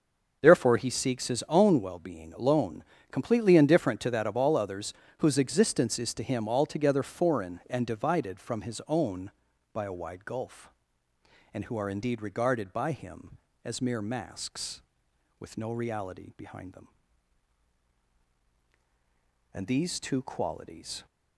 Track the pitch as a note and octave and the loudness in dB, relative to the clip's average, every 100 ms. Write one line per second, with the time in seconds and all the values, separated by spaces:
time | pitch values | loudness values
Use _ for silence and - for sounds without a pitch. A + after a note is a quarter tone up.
0 | _ _ _ _ C#3+ F3 B2+ A#2 B2+ - | _ _ _ _ 8 8 6 2 0 -2
1 | C3+ B2+ - B2 - D#3+ G#3+ D3+ F#2 F2+ | -4 -4 -4 -6 2 4 6 4 2 -10
2 | F#2 E2 D#2+ - B2 D#3 G2 - - - | -12 -12 -14 -2 2 4 2 -6 -18 -20
3 | _ - - A#3 G#3 F3 C#3+ F3 - A2 | _ -8 0 2 8 8 10 6 4 -4
4 | B2+ A#2 G#2+ A2 C#3 D3+ G2+ G2 G#2 - | -2 -2 -2 2 2 2 -2 -6 -10 -12
5 | - _ D#3+ C3+ C3 D3+ A3 - A#2 - | -20 _ 4 4 2 2 2 2 -2 -2
6 | A#2+ - A#2 B2 G#2+ B2 D3+ D#3+ C#3+ C#3 | -6 -6 -4 -4 -2 0 0 0 0 0
7 | B2 - F3 C3+ F2+ F2 - B2 A#2 G#2+ | -4 0 0 0 -4 -10 -6 -4 -4 -2
8 | C#3+ F3 G#2+ F#2 - A2+ G2 A2 - D#3+ | -2 -2 -4 -12 -8 -8 -6 -12 -4 -2
9 | C3 F#2 G2 _ _ _ _ A2 G2+ F2+ | -2 -6 -12 _ _ _ _ -8 -8 -8
10 | E2 F2+ - B2 A2+ - - _ _ _ | -10 -12 -10 -8 -8 -14 -20 _ _ _
11 | _ _ _ _ _ G#2+ G2 A#2 G2+ G2+ | _ _ _ _ _ -10 -6 -4 -4 -4
12 | B2 A#2 G#2+ G#2 B2 A#2+ F#2+ A2+ D3 C#3 | -4 -4 -6 -2 0 0 -4 -4 -4 -6
13 | F2+ D#2+ - - _ _ A#2+ A2+ B2 A#2 | -10 -16 -18 -20 _ _ -10 -4 -4 -4
14 | G2+ B2 E2+ - - - - - _ _ | -6 -8 -10 -12 -14 -10 -12 -12 _ _
15 | _ _ _ _ G2+ - A2 A#2 A#2 G#2+ | _ _ _ _ -14 -10 -8 -6 -6 -6
16 | F#2+ F2+ G2 - F#2+ G2+ F#2 F2 - _ | -8 -12 -18 -18 -16 -14 -16 -18 -20 _
17 | _ _ _ _ _ _ _ _ _ _ | _ _ _ _ _ _ _ _ _ _
18 | _ _ _ _ _ _ _ _ _ _ | _ _ _ _ _ _ _ _ _ _
19 | _ _ _ _ _ - F#2+ C3 F3 - | _ _ _ _ _ -10 -2 -2 -2 -6
20 | - C3 - - F2+ D#2 - E2 - - | -4 -4 -4 -6 -6 -6 -14 -16 -14 -16
21 | - _ _ | -16 _ _